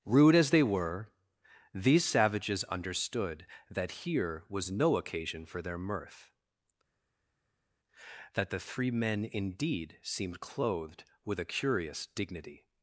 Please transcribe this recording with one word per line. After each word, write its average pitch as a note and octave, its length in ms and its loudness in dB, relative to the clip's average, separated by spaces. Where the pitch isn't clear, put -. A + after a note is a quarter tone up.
Rude D3 300 8
as D#3 140 6
they D#3+ 140 6
were, F#2+ 480 0
these C3 300 4
savages G#2 640 2
understood F2+ 800 -6
that F#2 220 -4
here F#2 580 -4
was F#2+ 220 -4
no B2 260 2
occasion F2 480 -6
for F2 160 -10
their F2 160 -6
mirth, F#2 540 -8
that G2 160 -2
the F#2+ 80 -4
three B2+ 320 -4
men A2 340 0
indeed G2 760 -4
seemed F2+ 380 -8
clothed F2 640 -4
with G#2 140 -4
a F2 60 -6
curious F#2 600 -4
dignity. D2+ 600 -10